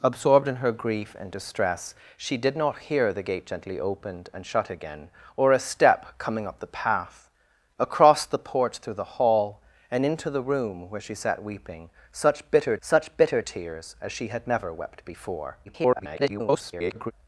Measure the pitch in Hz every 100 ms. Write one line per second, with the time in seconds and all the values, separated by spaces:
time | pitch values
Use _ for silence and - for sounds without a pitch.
0 | 131 - 151 139 139 123 127 110 117 107
1 | 104 - 95 98 - - 95 87 - -
2 | - - - 131 135 147 151 - - 147
3 | 113 95 95 92 - 90 - 90 92 98
4 | 104 87 90 95 92 113 107 90 80 76
5 | 73 - - - 135 131 - - 139 95
6 | - - - 110 101 - - - 113 101
7 | 87 - _ _ _ _ _ - 127 -
8 | 151 147 - 139 - 135 120 - - 101
9 | 92 - 123 110 104 101 _ _ _ 123
10 | 139 160 165 139 127 139 113 90 87 104
11 | - 107 110 90 104 101 - 82 85 _
12 | _ - 151 - - 156 135 107 - 160
13 | - - 156 123 - 101 85 80 - -
14 | 98 - 113 113 - 117 98 82 - -
15 | - - - 85 71 - 101 - 127 123
16 | 78 - 139 104 113 143 - 87 87 110
17 | 117 _